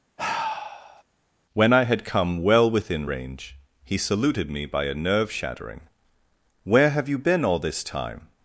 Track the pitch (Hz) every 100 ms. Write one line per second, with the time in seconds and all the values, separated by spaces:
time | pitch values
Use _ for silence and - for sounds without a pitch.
0 | _ - - - - - - - - -
1 | _ _ _ _ _ 107 113 127 123 110
2 | - 107 90 87 90 113 117 110 - 80
3 | 73 67 65 65 - - _ _ - 95
4 | - 101 139 123 76 73 71 73 71 73
5 | 85 104 107 - 67 58 57 55 - _
6 | _ _ _ _ _ _ 95 120 147 147
7 | 139 139 151 180 117 85 80 - - 71
8 | 60 57 - _